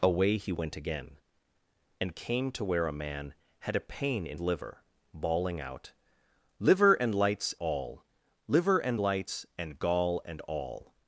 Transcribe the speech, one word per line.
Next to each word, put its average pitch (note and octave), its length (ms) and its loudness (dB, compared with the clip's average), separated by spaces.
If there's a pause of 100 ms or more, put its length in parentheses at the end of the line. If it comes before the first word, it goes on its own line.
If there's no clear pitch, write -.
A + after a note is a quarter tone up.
Away F#2+ 340 4
he G2+ 140 -4
went D#2+ 240 -2
again, D2+ 440 -6 (800)
and F#2+ 160 -4
came B2+ 380 -4
to A2 120 -4
where E2+ 220 2
a D2+ 60 -2
man C#2+ 420 -6 (240)
had A2 160 -4
a G2+ 60 2
pain B2+ 440 -4
in D2+ 140 -8
liver, E2+ 460 -4 (280)
bawling E2+ 480 -2
out: C2 320 -10 (680)
"Liver F#3 340 8
and A#2 180 0
lights G2+ 460 2
all! - 460 -4 (420)
Liver F3 320 4
and A#2+ 220 0
lights G2 480 -2 (100)
and D#2 220 -8
gall F2 460 2
and E2+ 160 -8
all!" B1+ 520 -6 (140)